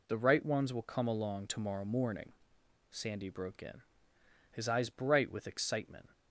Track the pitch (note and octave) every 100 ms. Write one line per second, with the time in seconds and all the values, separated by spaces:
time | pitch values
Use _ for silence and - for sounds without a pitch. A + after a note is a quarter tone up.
0 | - A2+ B2 C#3+ D3+ C#3 C3+ A#2+ - -
1 | A#2+ A2+ G#2 G2 G2 - G#2 G2 G2+ A#2+
2 | B2 F2+ - - - - _ _ _ -
3 | A2+ G#2 F#2+ F2+ F#2 - G#1+ - - _
4 | _ _ - - _ - A2+ A#2 A2+ -
5 | C3 D3 B2 G#2 - - - A2+ - -
6 | - - _